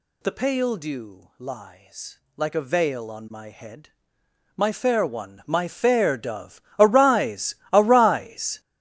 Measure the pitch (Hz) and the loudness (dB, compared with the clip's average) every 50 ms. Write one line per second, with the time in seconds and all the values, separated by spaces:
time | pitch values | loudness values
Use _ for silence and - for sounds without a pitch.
0 | _ _ _ _ _ 196 - - 240 277 269 254 254 247 226 175 143 156 143 127 | _ _ _ _ _ -6 -4 -2 -4 -4 -2 -2 -2 -2 -4 -6 -6 -8 -8 -8
1 | 113 104 95 92 - _ _ _ 123 135 127 113 101 95 90 95 101 _ - - | -10 -14 -18 -20 -20 _ _ _ -12 -12 -10 -12 -14 -20 -20 -20 _ _ -18 -18
2 | - - - _ _ _ _ - 151 156 151 160 139 123 151 175 170 147 131 123 | -16 -16 -18 _ _ _ _ -6 -6 -4 -2 -6 -4 -2 0 0 0 0 -2 -6
3 | 113 110 110 107 110 110 113 107 110 107 104 - 120 110 107 151 151 _ _ _ | -8 -10 -12 -14 -14 -14 -14 -14 -14 -16 -18 -18 -18 -18 -18 -18 -20 _ _ _
4 | _ _ _ _ _ _ _ _ _ _ _ - 196 220 208 - - 254 240 220 | _ _ _ _ _ _ _ _ _ _ _ -2 -2 -2 -2 0 0 0 2 2
5 | 190 139 113 113 101 98 98 95 - - 156 170 180 165 - - - 240 247 233 | 0 -2 -4 -8 -10 -10 -16 -20 -6 -2 -2 -2 -2 -4 -6 0 0 2 2 4
6 | 208 160 135 117 107 123 110 101 92 92 - - _ _ _ - 214 214 208 262 | 2 0 0 -2 -6 -8 -8 -8 -12 -16 -20 -20 _ _ _ 4 4 6 8 6
7 | 269 277 247 208 147 113 104 98 - - - _ _ _ - 202 208 214 247 247 | 6 6 4 2 0 -2 -4 -8 -10 -10 -10 _ _ _ 4 4 6 6 6 6
8 | 226 202 156 113 95 - - - - - - - _ _ _ _ | 6 4 2 0 -4 -10 -14 -10 -10 -10 -10 -12 _ _ _ _